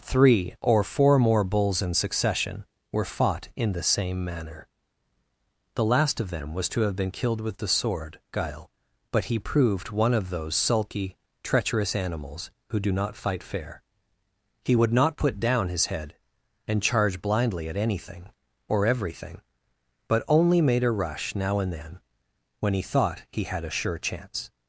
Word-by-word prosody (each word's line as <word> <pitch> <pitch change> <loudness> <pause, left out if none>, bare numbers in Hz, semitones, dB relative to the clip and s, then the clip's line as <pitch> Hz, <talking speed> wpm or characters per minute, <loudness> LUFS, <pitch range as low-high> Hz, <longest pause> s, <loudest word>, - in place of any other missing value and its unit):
Three 130 -9 +5
or 110 -4 +4
four 140 +6 +5
more 115 -3 +4
bulls 100 0 +1
in 90 -3 -2
succession - - 0 0.3
were - - -1
fought - - -1
in 110 -3 -1
the 85 -2 -5
same 90 -2 +1
manner. 80 -2 -9 1.1
The 115 - +1
last 130 +7 +3
of 110 -5 -3
them 80 -2 -7
was 90 +1 0
to 115 - -1
have 105 -3 +1
been 95 -1 -2
killed 115 +2 -2
with 110 0 -5
the 105 - -5
sword; 90 -6 0
guile - - -6 0.4
but - - +1
he 115 - -1
proved 105 -4 +1
one 110 +3 +2
of 105 -6 0
those 80 -2 -4
sulky, 105 -4 +1 0.3
treacherous 105 -4 +1
animals 80 -5 -5 0.2
who 110 -2 -1
do 100 0 -1
not 100 +2 -2
fight 95 -2 -4
fair; - - -9 0.8
he 125 - +3
would 115 -1 +4
not 145 +5 +4
put 125 -9 0
down 120 -5 +1
his 90 0 +2
head 75 -2 -7 0.5
and 105 -1 0
charge 105 -5 +2
blindly 105 -6 0
at 80 - -7
anything 100 -3 -4 0.4
or 105 -1 +2
everything, 110 -9 -2 0.7
but 115 0 +2
only 170 +3 +5
made 125 -4 +3
a 120 - +3
rush 95 -8 -3
now 100 0 -1
and 95 -3 -2
then, 80 +3 -12 0.6
when 105 -2 0
he 95 - 0
thought - - 0
he - - -3
had - - -5
a - - -6
sure - - -2
chance. - - -6
100 Hz, 170 wpm, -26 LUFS, 90-115 Hz, 1.1 s, Three